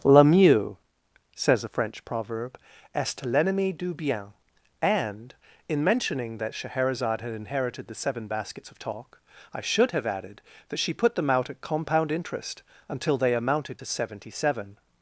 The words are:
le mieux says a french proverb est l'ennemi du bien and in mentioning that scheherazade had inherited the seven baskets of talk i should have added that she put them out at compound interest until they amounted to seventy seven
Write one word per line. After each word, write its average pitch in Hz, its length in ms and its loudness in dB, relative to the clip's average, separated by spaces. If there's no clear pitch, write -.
le 143 200 10
mieux 143 540 6
says 117 280 2
a 113 60 -8
french - 340 -4
proverb 117 560 -6
est - 280 -4
l'ennemi 190 480 2
du 180 220 -6
bien 123 400 -4
and 127 540 -2
in 147 140 0
mentioning 135 560 -2
that 110 160 -6
scheherazade 127 680 -2
had 117 120 -8
inherited 123 520 -6
the - 80 -14
seven 117 320 -6
baskets 107 460 -8
of - 80 -20
talk - 420 -12
i - 80 -8
should 233 320 2
have 131 140 -2
added 98 340 -4
that - 100 -6
she 143 140 -2
put - 220 0
them 156 120 0
out 127 220 2
at 135 100 -14
compound 160 520 0
interest - 500 -8
until 143 300 -2
they 123 160 4
amounted 131 440 -2
to 127 80 -14
seventy 110 440 -6
seven 107 480 -4